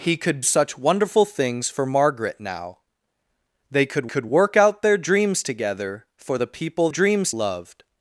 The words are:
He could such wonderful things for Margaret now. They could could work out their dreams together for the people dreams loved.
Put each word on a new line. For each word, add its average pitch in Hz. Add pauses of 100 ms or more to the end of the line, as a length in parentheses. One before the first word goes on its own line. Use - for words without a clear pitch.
He 170
could 151
such -
wonderful 190
things 123
for -
Margaret 135
now. 90 (920)
They 139
could 139
could 117
work 170
out 208
their 208
dreams 190
together 104
for 127
the 120
people 165
dreams 190
loved. 98 (180)